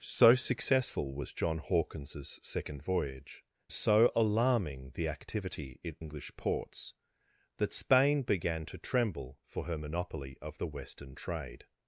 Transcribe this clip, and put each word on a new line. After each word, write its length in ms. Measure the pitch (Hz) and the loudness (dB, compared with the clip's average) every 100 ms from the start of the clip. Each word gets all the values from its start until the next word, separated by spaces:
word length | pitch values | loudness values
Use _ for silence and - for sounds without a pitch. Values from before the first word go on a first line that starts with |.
So 300 | - - 117 | -8 6 8
successful 800 | 127 - - - 131 - - 69 | 8 2 0 2 2 2 -4 -4
was 180 | 67 69 | -4 -6
John 280 | - 87 80 | -2 0 0
Hawkins's 800 | - 87 78 78 67 73 69 - | 2 2 2 -6 -8 -8 -10 -10
second 400 | - - - 71 | -4 -4 -4 -8
voyage, 640 | 80 92 71 65 65 - _ _ _ | -2 0 0 -6 -14 -18 _ _ _
so 400 | - - 107 120 117 | 0 4 6 6 4
alarming 760 | 110 107 127 120 80 65 65 | 2 4 2 2 0 -6 -8
the 120 | 76 80 | -4 -4
activity 760 | 78 - 107 95 - 67 - | -4 -6 -4 -4 -6 -8 -8
it 200 | 85 78 | -10 -8
English 380 | 80 73 - - | -8 -8 -10 -4
ports, 580 | 104 78 50 - - _ _ _ _ _ _ _ | -2 -2 -4 -10 -12 _ _ _ _ _ _ _
that 140 | 104 | -2
Spain 500 | - - 131 143 147 | -2 4 4 6 2
began 440 | 123 95 87 80 80 | 0 0 0 -2 -4
to 120 | - | -8
tremble 600 | - 127 117 73 65 - | 0 2 2 -2 -8 -12
for 200 | _ - | _ -4
her 120 | 76 80 | -2 -2
monopoly 600 | 76 82 90 76 67 65 | 0 -2 -2 -4 -6 -8
of 180 | 78 - | -10 -4
the 100 | 85 | -4
western 480 | 71 65 - 67 64 | -4 -8 -10 -12 -8
trade. 480 | - 82 65 60 - _ | -4 -4 -4 -10 -18 _